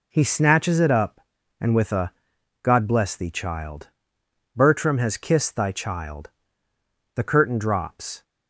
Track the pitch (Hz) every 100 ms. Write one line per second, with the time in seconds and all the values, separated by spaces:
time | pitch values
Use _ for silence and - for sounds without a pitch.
0 | _ - 139 - 151 160 175 165 165 120
1 | 104 _ _ _ _ _ 117 113 104 98
2 | 90 _ _ _ _ _ 123 123 107 117
3 | 98 - 87 - 92 82 78 76 - _
4 | _ _ _ _ _ 113 139 147 156 135
5 | 120 - - 160 - - 101 95 110 87
6 | 78 76 76 _ _ _ _ _ _ _
7 | _ - - 147 120 120 107 98 80 _
8 | - - _ _